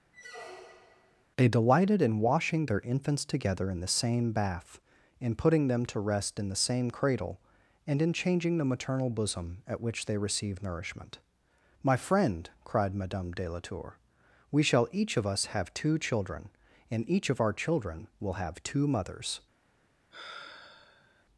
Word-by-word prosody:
They 125 -2 +7
delighted 130 - +6
in 110 -2 +3
washing 160 +5 +3
their 100 -6 0
infants 140 +3 -1
together 100 - -2
in 90 -3 -5
the 90 - -6
same 120 +2 +2
bath, 95 -6 -3 0.4
in 120 -3 -2
putting 160 +3 +4
them 120 -1 +1
to 115 - -5
rest 105 0 -1
in 100 -2 -3
the 95 - -6
same 125 +3 +2
cradle, 130 -2 -1 0.5
and 145 0 +1
in 165 +1 +3
changing 170 0 +1
the 155 - +1
maternal 130 0 -1
bosom 100 -4 -4
at - - -6
which 115 -1 -3
they 105 - -2
receive 105 -1 -2
nourishment. 85 -4 -8 0.6
"My 130 -2 +5
friend," 170 - +1
cried 100 -1 0
Madame 95 -2 -5
de 90 -1 -5
la 85 +1 -7
Tour, - - -11 0.5
"we 150 +2 +5
shall 120 -5 +5
each 215 -2 -1
of 115 -4 +1
us 100 0 +1
have 95 -4 -4
two 155 +1 +1
children, 105 - -3 0.4
and 115 0 -3
each 190 0 +1
of 125 -4 0
our 110 -2 +3
children 105 - -3
will - - -4
have - - -7
two 145 +1 0
mothers." 140 -6 -2
120 Hz, 155 wpm, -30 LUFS, 100-145 Hz, 0.6 s, They